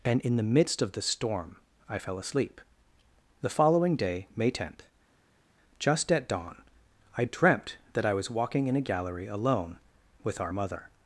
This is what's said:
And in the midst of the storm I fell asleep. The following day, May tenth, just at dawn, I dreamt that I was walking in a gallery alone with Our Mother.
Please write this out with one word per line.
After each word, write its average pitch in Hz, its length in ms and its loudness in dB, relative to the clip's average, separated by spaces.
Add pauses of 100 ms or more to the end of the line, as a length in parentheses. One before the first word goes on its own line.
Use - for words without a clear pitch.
And 123 180 4
in 120 140 2
the 110 160 0
midst 156 300 4
of 104 120 -2
the 104 80 -6
storm 101 560 -4 (300)
I 104 120 -6
fell 95 220 -6
asleep. - 420 -4 (800)
The 127 80 -4
following 170 480 4
day, 92 400 -2
May 113 140 4
tenth, - 340 -10 (960)
just 156 320 2
at 147 160 2
dawn, 87 340 -6 (560)
I 120 80 2
dreamt - 540 2 (160)
that 110 120 0
I 104 80 4
was 98 160 -2
walking 123 380 -2
in 127 80 0
a 139 60 0
gallery 92 460 -4
alone 104 500 -2 (460)
with - 160 -4
Our 90 140 -2
Mother. 95 380 -6 (160)